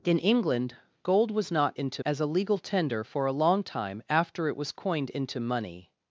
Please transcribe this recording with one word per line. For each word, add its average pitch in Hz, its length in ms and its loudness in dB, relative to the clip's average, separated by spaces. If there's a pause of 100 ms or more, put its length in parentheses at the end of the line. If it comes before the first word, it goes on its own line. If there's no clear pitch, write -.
In 170 140 4
England, 156 580 2 (280)
gold 208 260 2
was 208 220 -4
not 147 260 0
into 135 340 -6
as 147 160 0
a 151 40 2
legal 190 300 2
tender 143 480 -2
for 135 220 -2
a 135 100 0
long 175 260 4
time 104 460 -6
after 165 380 2
it 139 80 0
was 143 160 -6
coined 156 380 -2
into 139 320 -4
money. 107 500 -6 (200)